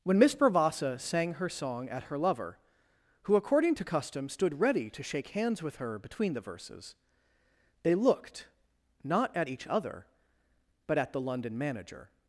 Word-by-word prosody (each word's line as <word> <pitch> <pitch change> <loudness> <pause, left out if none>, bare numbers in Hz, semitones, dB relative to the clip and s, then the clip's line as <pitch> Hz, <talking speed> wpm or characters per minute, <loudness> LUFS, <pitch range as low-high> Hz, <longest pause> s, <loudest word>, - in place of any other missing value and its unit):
When 190 +1 +4
Miss 265 +5 +9
Bravassa 160 - +3
sang 170 +4 -1
her 180 +1 -3
song 130 -6 -6
at 130 0 -8
her 145 - -6
lover, 185 +5 -1 0.7
who 205 - +5
according 300 - +4
to 195 - -6
custom 140 -5 -4
stood 145 +1 -1
ready 225 - +2
to 140 - -12
shake 140 +1 -5
hands 220 -1 -1
with 150 -3 -6
her 115 -4 -7
between 200 - -3
the 120 - -5
verses, - - -13 0.9
they 165 - +5
looked, 225 +9 +1 0.6
not - - +1
at 165 -5 0
each 130 -1 -9
other, - - -3 0.8
but 155 -1 +1
at 135 -3 0
the 140 - -3
London 125 -3 -5
manager. 130 -9 -6
155 Hz, 165 wpm, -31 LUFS, 130-190 Hz, 0.9 s, Miss